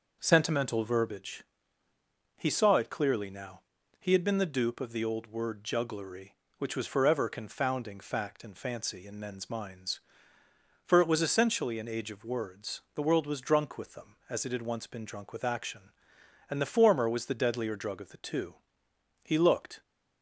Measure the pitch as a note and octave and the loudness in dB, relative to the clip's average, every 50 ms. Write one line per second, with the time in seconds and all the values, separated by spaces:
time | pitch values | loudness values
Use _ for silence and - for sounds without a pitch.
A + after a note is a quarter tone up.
0 | _ _ _ _ - - E3+ D#3+ D#3 - D#3 C#3 C3+ - A#2+ A2+ A2 G#2 A#2+ A#2 | _ _ _ _ 4 6 6 6 6 2 0 -2 -2 0 -2 -2 0 2 2 2
1 | A2+ A2 G#2+ G2 F#2+ - - - - _ _ _ _ _ _ _ _ _ _ _ | 2 0 -4 -12 -12 -14 -14 -14 -18 _ _ _ _ _ _ _ _ _ _ _
2 | _ _ _ _ _ _ _ _ - D3+ - - G#3+ G#3 F#3+ B2+ A2+ - - - | _ _ _ _ _ _ _ _ -2 -2 2 4 6 6 6 6 4 0 -2 0
3 | D3+ C#3 B2+ G#2+ G2+ G2 G2 G2 G2 F#2 F#2 F#2 _ _ _ _ _ _ _ _ | 2 2 2 0 -2 -8 -10 -12 -14 -14 -16 -20 _ _ _ _ _ _ _ _
4 | _ F#3 F#3 F3+ E3+ G3+ G3 G3 G3 E3 C3 C3 A#2+ A#2 A#2 - C3+ A2+ A#2 A2+ | _ 2 2 2 2 2 2 2 0 0 0 0 0 0 0 -4 -8 -6 -2 -2
5 | A2+ A2 A2 A2+ A2 G#2+ G#2+ A2+ A#2 A#2 A2 G#2 G#2 - - A#2 B2 A2+ A2+ G2+ | -2 0 -2 -4 -6 -8 -6 -4 -4 -4 -4 -6 -8 -4 -2 -2 -2 -2 -6 -10
6 | G2 F#2+ F#2 F#2 G2 G2 _ _ _ _ _ _ C#3+ C#3 - C3+ A2+ - - C#3+ | -8 -10 -12 -14 -14 -16 _ _ _ _ _ _ -6 -4 -4 -6 -6 0 2 4
7 | C3 C#3+ D#3+ C#3+ B2 A2 - - A2 G2+ - - C#3 C3 C3 C3 A#2 A2 G2+ G2 | 6 6 4 4 0 -2 -2 -8 -10 -12 -4 -2 0 0 0 -2 -6 -8 -12 -14
8 | - - - A#2 G#2 G2 _ - - A2 F#2 - - B2+ A#2+ A#2 - - - F#2 | -8 -4 -4 -4 -4 -4 _ -16 -16 -16 -16 -8 -8 -6 -6 -4 -6 -8 -8 -10
9 | F#2 G2+ G#2 G#2 G#2 G#2 G2 G2 - - A2+ A2+ G#2 F#2+ F#2 F#2 F#2 F#2 - - | -14 -14 -10 -10 -10 -10 -10 -12 -10 -8 -8 -8 -8 -10 -14 -14 -10 -10 -10 -10
10 | _ _ _ _ _ _ _ _ _ _ _ _ _ _ _ _ _ - F3+ F3 | _ _ _ _ _ _ _ _ _ _ _ _ _ _ _ _ _ 4 6 6
11 | F3 D#3+ D#3+ D#3 E3 D3 - A3 A#3+ A#3 - - D3+ B2 A#2 A2 A2 A#2 A2+ A2+ | 6 6 2 2 2 2 2 2 2 2 0 -2 -2 -2 -2 -4 -4 -4 -4 -4
12 | G#2+ G#2+ G#2 G2 - A2+ B2 B2 G#2+ F#2 F#2 G2+ - - - - _ _ _ - | -4 -6 -10 -10 -6 -4 -2 -2 -2 -4 -8 -14 -12 -12 -12 -12 _ _ _ -2
13 | C#3+ D3+ E3 E3 C#3 C#3+ D3 C3+ - - D#3 D3+ D3+ - - - G2+ - - - | 2 4 4 4 2 0 -6 -6 2 4 4 4 4 0 -8 -10 -10 -10 -12 -18
14 | - - _ _ _ - - A2+ - B2+ B2 A#2+ A#2 A#2 A#2 A2+ - - - A#2 | -18 -20 _ _ _ -6 -6 -4 -2 -2 -4 -4 -2 -4 -4 -4 -6 -10 -10 -10
15 | A2+ G#2 - G#2 G2+ - - A2+ - B2 A#2+ A#2 - - - G#2 F#2+ - _ _ | -10 -8 -10 -12 -12 -10 -8 -4 -2 -2 -2 -2 -6 -10 -12 -12 -18 -20 _ _
16 | _ _ _ _ - - _ _ _ _ C#3+ C#3+ C#3+ - - A#3 A3+ A3 F#3 C#3 | _ _ _ _ -20 -20 _ _ _ _ -2 -2 -2 0 6 8 8 8 8 6
17 | A#2 A2+ A#2 A#2+ - - B2+ A2 C3 A#2+ A#2 B2 A2+ A2 G#2+ G#2 - G#2+ G2 F#2+ | 2 2 0 -2 -2 -4 -2 0 2 0 2 0 -2 -4 -4 -4 -4 -6 -6 -6
18 | G2 - - - - - - C#3 G2 E2+ E2+ _ _ _ _ _ _ _ _ _ | -12 -16 -16 -16 -12 -6 -4 -4 -4 -6 -12 _ _ _ _ _ _ _ _ _
19 | _ _ _ _ _ - D#3 D#3 E3+ F3 A#2+ - - - - - _ _ _ _ | _ _ _ _ _ -2 2 4 6 6 4 4 -2 -14 -18 -20 _ _ _ _
20 | _ _ _ _ | _ _ _ _